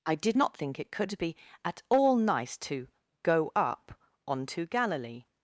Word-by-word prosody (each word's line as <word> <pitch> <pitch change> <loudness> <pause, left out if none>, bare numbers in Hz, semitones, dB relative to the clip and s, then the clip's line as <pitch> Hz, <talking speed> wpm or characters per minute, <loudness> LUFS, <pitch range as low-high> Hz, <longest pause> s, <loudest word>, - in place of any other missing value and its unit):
I 160 0 +2
did 225 - +1
not 285 - +4
think 140 -4 -6
it - - -8
could 205 -1 -3
be 165 -2 -3 0.3
at 170 - -4
all 265 +1 +7
nice 200 - +1
to 135 -3 -6 0.4
"go 165 -2 +3
up - - -1 0.3
onto 140 +5 -4
Galilee." 145 - -2
165 Hz, 165 wpm, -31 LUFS, 135-220 Hz, 0.4 s, all